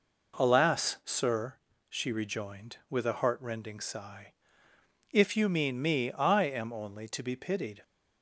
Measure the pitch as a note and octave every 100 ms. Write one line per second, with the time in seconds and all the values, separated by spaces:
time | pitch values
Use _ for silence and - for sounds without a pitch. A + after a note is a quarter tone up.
0 | _ _ _ - B2+ B2+ E3 C3 - -
1 | - - B2+ A2+ A#2+ - _ _ _ -
2 | B2 A2 G#2 A2+ G2+ G2 A2+ - _ C3
3 | A#2 G#2+ B2+ A#2+ B2 A2+ G#2+ G#2 - A2
4 | G2+ G2 G#2 _ _ _ _ _ _ _
5 | _ A3 G3 G#3+ G#3 E3+ C#3 B2 D#3 D3
6 | B2 - D3 G3+ D#3 C3 A2+ A#2 G#2+ G2+
7 | A2 - B2 B2+ - F#3+ A#2+ G#2 _ _
8 | _ _